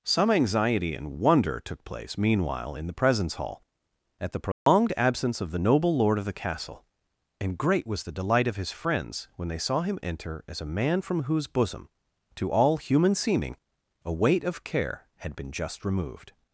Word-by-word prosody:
Some 200 +6 +4
anxiety 110 - +2
and 70 -1 -10
wonder - - +4
took - - -11
place, - - -10
meanwhile, 100 -5 0
in 80 +2 -8
the 90 - -7
presence 105 - +2
hall, - - -8 0.6
at - - -5
the - - -5
prolonged 215 +5 +4
absence 125 -1 +1
of 90 -6 -5
the 90 - -3
noble 145 - +4
Lord 110 -5 +3
of 100 - -3
the 100 - -4
Castle, - - -7 0.5
and 95 -2 -4
great 180 +2 +2
was 100 -7 -4
the - - -9
delight 115 +6 +2
of 110 - -2
his 95 -3 -4
friends - - -3
when 85 -1 -6
they 80 - -5
saw 130 - 0
him 195 +2 -3
enter 80 -2 -7
as 85 - -8
a 80 +2 -7
man 155 - +1
from 180 -5 -2
whose 155 +1 -1
bosom, 120 -7 -2 0.5
to - - -3
all 155 +2 +4
human 160 +8 +4
seeming, 185 - 0 0.5
a 85 - -3
weight 115 - +3
of 180 -1 -5
care - - -3
had - - -9
been 70 0 -10
just - - -6
removed. 95 -6 -4
110 Hz, 190 wpm, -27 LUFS, -, 0.6 s, Some